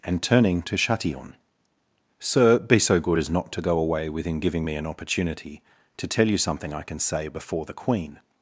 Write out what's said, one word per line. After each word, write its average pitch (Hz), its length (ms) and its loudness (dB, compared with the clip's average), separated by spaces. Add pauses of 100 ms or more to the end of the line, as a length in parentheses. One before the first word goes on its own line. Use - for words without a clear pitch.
And 87 200 -2
turning 101 400 4
to - 140 -4
Chatillon: - 580 -4 (840)
"Sir, 120 400 6
be 117 200 6
so 95 200 4
good 82 200 2
as 78 120 0
not 87 240 -2
to 90 80 -6
go 85 160 0
away 80 320 0
within 80 300 -4
giving 82 260 -2
me 78 120 -4
an 76 100 -6
opportunity 78 760 -6 (340)
to - 100 -8
tell 110 220 2
you 101 100 2
something 78 340 -4
I 76 100 -8
can 76 180 -10
say 78 280 -4
before 78 380 -8
the - 80 -14
queen." 82 460 -4 (220)